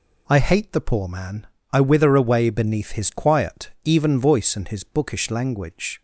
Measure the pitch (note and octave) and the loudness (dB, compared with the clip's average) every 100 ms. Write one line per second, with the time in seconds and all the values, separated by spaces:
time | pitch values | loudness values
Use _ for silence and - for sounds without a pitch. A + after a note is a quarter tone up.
0 | _ _ - C#3+ - G3 G#3+ D#3 - A#2 | _ _ 0 2 4 2 0 -4 0 -2
1 | F#2 F2+ F#2 G#2+ - _ _ C3+ C3+ D3+ | -2 -8 -10 -12 -14 _ _ 0 4 4
2 | D3 C#3 A#2 A#2+ A#2 G#2+ G#2+ A2 - - | 4 4 2 2 2 0 -2 -4 -6 -6
3 | G2+ - D3 D3+ F2+ - - - D#3 D#3+ | -6 -2 0 0 -2 -8 -20 -8 0 2
4 | D3+ C3+ C#3 C#3 - G#2 F2 G#2 - D#3 | 2 2 2 2 0 -6 -8 -10 -6 -6
5 | C#3+ A2 - A2+ C3 G#2 E2+ _ - - | -4 -8 -6 -4 -4 -6 -10 _ -12 -10